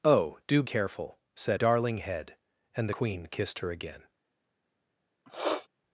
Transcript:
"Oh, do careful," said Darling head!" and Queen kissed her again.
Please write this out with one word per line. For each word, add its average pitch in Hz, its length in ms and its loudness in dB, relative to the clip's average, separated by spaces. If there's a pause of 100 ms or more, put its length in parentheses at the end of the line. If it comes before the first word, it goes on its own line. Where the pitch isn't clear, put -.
"Oh, 95 440 4
do 147 160 4
careful," 101 540 -4 (180)
said 101 260 0
Darling 117 440 2
head!" 87 380 -6 (400)
and 113 200 0
Queen 92 320 -4
kissed - 340 -4
her 90 100 -4
again. 80 340 -10 (1900)